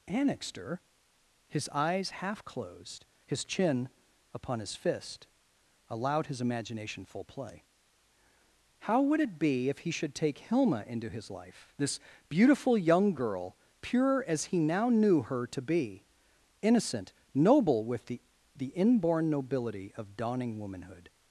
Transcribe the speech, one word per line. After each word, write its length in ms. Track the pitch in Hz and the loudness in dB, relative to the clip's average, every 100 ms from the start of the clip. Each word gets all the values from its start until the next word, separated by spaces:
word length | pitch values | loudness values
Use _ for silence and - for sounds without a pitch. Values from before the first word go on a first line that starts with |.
| - | -4
Annixter, 720 | 214 285 - - - 92 175 _ _ _ _ _ _ _ | 0 0 -2 -8 -10 -8 -8 _ _ _ _ _ _ _
his 220 | 156 - | -6 -4
eyes 360 | 143 156 190 185 | -2 0 0 -4
half 320 | - 185 208 | -6 -8 -8
closed, 600 | - - 92 87 - - _ _ _ | -10 -10 -10 -12 -16 -18 _ _ _
his 160 | 143 | -6
chin 460 | - - 185 127 127 _ _ _ _ | -4 0 2 2 -2 _ _ _ _
upon 260 | - - 117 | -12 -6 -6
his 160 | 101 | -6
fist, 520 | - 180 117 - - - _ _ _ _ _ _ | -4 -2 -4 -10 -18 -20 _ _ _ _ _ _
allowed 380 | 117 135 151 151 | -4 -2 -2 -2
his 140 | 123 | -2
imagination 640 | 123 120 107 110 107 - | -2 -2 -6 -8 -8 -10
full 200 | 92 101 | -12 -14
play. 380 | - - 117 82 _ _ _ _ _ _ _ _ _ _ _ _ | -12 -12 -12 -14 _ _ _ _ _ _ _ _ _ _ _ _
How 220 | - 240 | 0 2
would 180 | 277 311 | 2 2
it 180 | 285 156 | 0 0
be 320 | 156 127 127 | 0 0 -2
if 100 | 139 | -2
he 120 | 170 | -6
should 240 | - 156 | -4 -6
take 240 | - 156 - | -2 -2 -4
Hilma 440 | - 240 254 120 107 | 0 2 4 2 -4
into 220 | 117 110 | -8 -6
his 200 | 110 - | -10 -12
life, 440 | 92 90 - - - | -14 -14 -20 -20 -4
this 220 | 143 - - - _ | -2 -2 -10 -20 _
beautiful 480 | 156 254 285 269 226 | 6 6 6 4 4
young 360 | 160 175 202 | 6 6 4
girl, 420 | 156 117 92 92 - _ _ | 2 -2 -4 -8 -14 _ _
pure 420 | - 247 262 269 - | -2 2 2 2 0
as 180 | 156 | -2
he 140 | - 180 | 0 2
now 300 | 151 180 240 | 2 2 4
knew 320 | 226 214 160 | 4 6 4
her 240 | 113 127 123 | 2 -4 -4
to 140 | - | -6
be; 420 | 123 170 117 95 _ _ _ _ _ _ | -2 -2 -2 -10 _ _ _ _ _ _
innocent, 520 | 214 233 - 113 92 _ _ | 4 4 2 -6 -8 _ _
noble 520 | 131 175 294 180 117 | 2 6 6 4 0
with 220 | 113 120 - | 0 -6 -6
the 140 | 120 _ _ _ | -12 _ _ _
the 140 | - 135 | -10 -8
inborn 600 | 160 208 240 165 165 160 | 0 4 4 2 0 0
nobility 640 | 143 131 135 117 101 98 | -2 -2 -4 -4 -8 -10
of 220 | - 101 101 | -12 -12 -6
dawning 420 | 117 127 123 107 | -4 -4 -4 -6
womanhood? 520 | 104 92 87 90 87 _ _ | -10 -12 -14 -18 -20 _ _